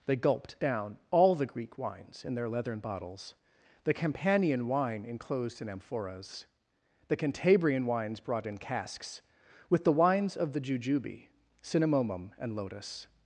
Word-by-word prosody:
They 135 Hz, -, +3 dB
gulped 125 Hz, -, 0 dB
down 105 Hz, -8 st, -1 dB
all 180 Hz, +2 st, +8 dB
the 140 Hz, -, 0 dB
Greek 115 Hz, -1 st, -10 dB
wines -, -, -9 dB
in 130 Hz, -, -4 dB
their 120 Hz, -1 st, -3 dB
leathern 120 Hz, -1 st, -3 dB
bottles, 95 Hz, -3 st, -9 dB, 0.5 s
the 155 Hz, -, +3 dB
Campanian 160 Hz, -4 st, +2 dB
wine 125 Hz, -6 st, -1 dB
enclosed 120 Hz, 0 st, -5 dB
in 110 Hz, -, -6 dB
amphoras, 95 Hz, -1 st, -8 dB, 0.6 s
the -, -, +2 dB
Cantabrian 155 Hz, -3 st, +4 dB
wines 110 Hz, -3 st, -2 dB
brought 110 Hz, 0 st, -3 dB
in 105 Hz, -2 st, -6 dB
casks, 100 Hz, -, -7 dB, 0.5 s
with 175 Hz, -1 st, +4 dB
the 170 Hz, -, +7 dB
wines 185 Hz, +5 st, +4 dB
of 160 Hz, -5 st, -1 dB
the 150 Hz, -, -2 dB
jujube, 135 Hz, +1 st, -2 dB, 0.3 s
cinnamomum 125 Hz, -, +1 dB
and 120 Hz, -4 st, -6 dB
lotus. 100 Hz, 0 st, -8 dB
120 Hz, 145 wpm, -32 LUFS, 110-150 Hz, 0.6 s, all